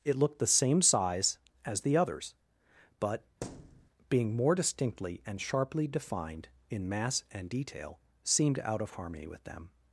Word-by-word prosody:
It 145 -2 0
looked 150 +1 +1
the - - 0
same 145 +6 +6
size 95 - +5 0.3
as - - -3
the 140 +3 +2
others, 175 +1 -1 0.6
but, - - -3 0.8
being 115 -4 +1
more 140 +8 +4
distinctly 120 - -2
and 100 -3 -9
sharply 135 +8 -1
defined 85 - -7 0.2
in 95 -4 -6
mass 115 +6 -1
and 95 -4 -11
detail, 130 - -8 0.2
seemed 140 - +3
out 110 0 -4
of 105 - -6
harmony 85 -4 -11
with - - -15
them. 85 +1 -14
115 Hz, 150 wpm, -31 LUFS, 95-140 Hz, 0.8 s, same